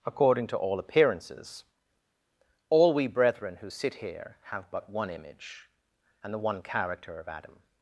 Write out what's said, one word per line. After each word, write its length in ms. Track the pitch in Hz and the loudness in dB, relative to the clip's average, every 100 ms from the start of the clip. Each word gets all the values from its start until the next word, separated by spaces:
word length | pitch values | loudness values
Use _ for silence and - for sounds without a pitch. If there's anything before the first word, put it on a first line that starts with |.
According 440 | - - 135 123 113 | -8 4 4 4 0
to 100 | - | -2
all 220 | 95 95 | -2 -2
appearances, 840 | - 156 143 92 - - - - _ _ _ _ _ _ _ _ _ _ _ | 2 6 6 4 -8 -16 -16 -18 _ _ _ _ _ _ _ _ _ _ _
all 240 | 156 170 | 6 6
we 140 | 147 131 | 4 0
brethren 480 | 110 123 - 101 90 | 4 2 2 -10 -10
who 160 | 101 | -14
sit 240 | - 135 - | -6 -6 -6
here 420 | 104 80 - - | -12 -12 -16 -18
have 260 | - 104 90 | -12 -12 -8
but 200 | 92 - | -10 -6
one 200 | 104 101 | -6 -6
image 600 | 82 78 - - - - _ _ _ _ _ | -8 -14 -18 -18 -20 -20 _ _ _ _ _
and 120 | 101 | -10
the 100 | 107 | -4
one 180 | 107 98 | -2 -4
character 560 | - 117 90 90 - 82 | -4 -2 -2 -6 -10 -12
of 120 | 82 | -10
Adam. 320 | 78 - - _ _ | -12 -14 -20 _ _